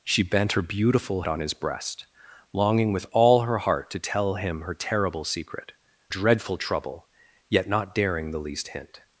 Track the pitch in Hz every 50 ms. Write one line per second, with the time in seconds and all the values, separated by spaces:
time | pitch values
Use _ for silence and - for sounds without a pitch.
0 | _ - - - 98 92 - 98 104 104 - - 85 87 98 101 107 120 123 123
1 | - - 98 92 87 87 80 82 76 76 - _ 76 76 67 - - - - -
2 | - _ _ _ - - - - _ _ - 98 104 104 110 113 113 107 98 92
3 | - - - 113 117 120 123 123 117 117 117 104 - 98 82 69 - - - 92
4 | - - - 104 104 98 92 87 92 90 82 80 80 87 85 _ - - 110 107
5 | 98 90 82 80 76 - - 85 78 - - - - - - _ _ _ _ _
6 | _ _ - 95 98 113 117 107 - - 95 82 - - 95 76 - 67 69 82
7 | _ _ _ _ - _ _ _ _ _ 104 95 92 95 101 107 101 95 - 107
8 | 101 95 87 82 78 78 78 78 76 73 73 - - - - 71 67 _ - -
9 | _ _ _ _